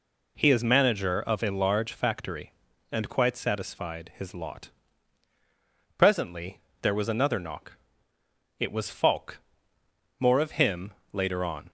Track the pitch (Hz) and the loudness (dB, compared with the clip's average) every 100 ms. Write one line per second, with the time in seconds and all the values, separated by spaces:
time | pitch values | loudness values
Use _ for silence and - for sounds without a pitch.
0 | _ _ _ - 143 120 117 131 131 101 | _ _ _ 0 4 4 4 4 4 2
1 | 95 92 120 107 107 98 95 104 113 - | 0 -2 -2 -2 -2 0 2 2 -2 -2
2 | 120 107 - 78 - _ _ _ _ 117 | -2 -2 -8 -10 -12 _ _ _ _ -6
3 | 113 - 123 - 120 101 - - 87 82 | -4 0 0 0 -4 -4 -6 -8 -8 -8
4 | 82 - 92 90 78 - - _ _ _ | -14 -12 -10 -8 -10 -10 -18 _ _ _
5 | _ _ _ _ _ _ _ _ _ - | _ _ _ _ _ _ _ _ _ 4
6 | 190 202 104 85 87 - _ _ 110 104 | 4 4 -6 -8 -10 -12 _ _ 0 2
7 | 104 110 139 110 85 73 - - _ _ | 0 0 0 0 -4 -10 -14 -20 _ _
8 | _ _ _ _ _ _ 104 110 - - | _ _ _ _ _ _ -4 -4 -6 2
9 | 151 92 - - _ _ _ _ _ _ | 2 2 -6 -18 _ _ _ _ _ _
10 | _ _ 123 131 156 - 127 87 98 - | _ _ 4 4 0 0 0 0 -8 -14
11 | _ 101 95 90 90 73 71 | _ -2 -2 0 -2 -4 -10